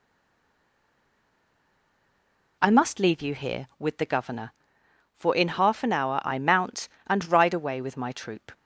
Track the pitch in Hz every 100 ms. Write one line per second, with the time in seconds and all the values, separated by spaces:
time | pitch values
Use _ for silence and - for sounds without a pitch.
0 | _ _ _ _ _ _ _ _ _ _
1 | _ _ _ _ _ _ _ _ _ _
2 | _ _ _ _ _ _ 180 233 330 -
3 | 190 165 143 139 135 120 131 _ 151 -
4 | 151 135 - 117 110 _ _ _ _ _
5 | _ _ 170 - 170 165 196 220 247 165
6 | 135 135 - 135 143 185 180 - - _
7 | - 196 165 170 170 175 147 131 131 131
8 | 123 - - 110 - -